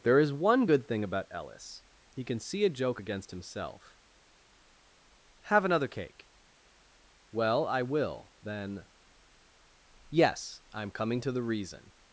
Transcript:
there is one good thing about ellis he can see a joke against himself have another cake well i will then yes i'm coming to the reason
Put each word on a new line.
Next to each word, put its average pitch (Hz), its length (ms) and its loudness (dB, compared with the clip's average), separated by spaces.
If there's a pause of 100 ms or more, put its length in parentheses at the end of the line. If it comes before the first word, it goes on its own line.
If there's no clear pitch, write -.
there 123 160 6
is 147 140 4
one 214 340 4
good 143 220 4
thing 110 160 0
about 95 280 -4
ellis - 520 -14 (340)
he 127 80 -8
can 120 140 -4
see 202 260 -2
a 190 60 4
joke 127 280 -2
against 98 360 -8
himself - 680 -12 (1500)
have 208 160 6
another 165 240 2
cake - 400 -12 (1040)
well 113 340 0
i 127 160 -2
will 123 480 -2 (100)
then 101 440 -8 (1300)
yes - 520 2 (100)
i'm 104 200 -8
coming 117 300 -2
to 131 100 -4
the 123 100 -2
reason 104 480 -6 (240)